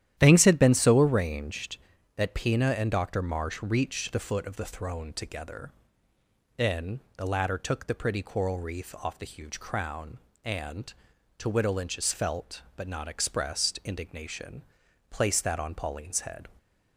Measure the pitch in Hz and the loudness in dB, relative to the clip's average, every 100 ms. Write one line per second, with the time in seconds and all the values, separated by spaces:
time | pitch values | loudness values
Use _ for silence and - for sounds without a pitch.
0 | _ _ 143 175 196 160 131 123 120 120 | _ _ 10 12 10 8 6 8 8 8
1 | 147 117 82 76 73 - - - _ _ | 6 4 0 -4 -8 -10 -10 -12 _ _
2 | _ - 104 - 120 113 131 110 110 101 | _ -4 -2 0 0 2 2 2 0 0
3 | - 101 87 80 80 - 101 117 135 - | 0 -2 -2 -2 -4 -6 0 2 2 -4
4 | - 101 - 101 98 98 90 - 92 85 | -4 -6 -2 -4 -4 -8 -10 -6 -6 -6
5 | 78 - - 76 80 - - _ _ _ | -8 -8 -10 -10 -10 -12 -14 _ _ _
6 | _ _ _ _ _ - 117 85 85 120 | _ _ _ _ _ -2 -2 0 -4 -8
7 | _ - 95 95 95 92 - 131 - 117 | _ -8 -2 0 0 -2 -4 -6 -4 -4
8 | 120 101 - 107 95 92 82 87 - - | -2 -2 -4 -2 -2 -2 -6 -8 -12 -8
9 | 85 - - - 78 - - 107 80 76 | -8 -8 -14 -14 -14 -12 -6 -4 -4 -8
10 | 80 127 _ _ 113 95 76 80 - - | -10 -16 _ _ -6 -6 -6 -10 -12 -18
11 | _ _ _ _ 117 107 104 95 87 - | _ _ _ _ 0 2 2 -2 -4 -4
12 | - - 90 80 - - - - 92 85 | -4 -2 -2 -4 -8 -20 -18 -12 -8 -8
13 | 78 - - - 73 - - - - 90 | -8 -6 -4 -2 -4 -2 -4 -4 -8 -8
14 | 82 80 78 - - 143 - _ _ _ | -8 -12 -12 -12 -12 -14 -18 _ _ _
15 | _ - 110 - 95 82 78 82 80 71 | _ -2 0 2 -2 -4 -6 -6 -8 -8
16 | 80 - - 50 - - _ _ _ | -8 -8 -8 -14 -18 -20 _ _ _